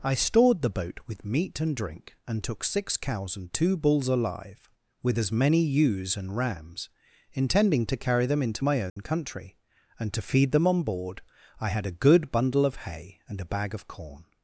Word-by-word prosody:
I 135 0 +1
stored 230 - +5
the 120 - +1
boat 85 -2 -6
with 110 -4 -11
meat 150 - -2
and 155 -2 -1
drink, 90 -9 -9
and 110 -3 -4
took 115 -5 -6
six 200 0 0
cows 100 -8 -5
and 90 -2 -13
two 180 +4 +2
bulls 150 -4 +2
alive, 115 -6 -3 0.4
with 125 -1 +1
as 110 -4 -1
many 140 +8 +4
ewes 135 - +1
and 95 0 -7
rams, 90 -10 -5 0.4
intending 145 - +2
to 135 - -3
carry 125 0 +1
them 145 +3 0
into 120 +1 -2
my 145 -2 +2
own 100 0 -7
country; 115 - -6 0.4
and 110 -3 -5
to 110 - -2
feed 135 +1 +2
them 155 +4 +5
on 180 -2 +3
board, 90 -5 -6 0.4
I 110 - -3
had 105 0 -3
a 85 -3 -7
good 155 0 +6
bundle 130 +4 +2
of 135 - -4
hay 85 +1 -12
and 100 -2 -8
a - - -8
bag 100 +3 -4
of 110 - -10
corn. 80 -2 -14
120 Hz, 200 wpm, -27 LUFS, 95-145 Hz, 0.4 s, good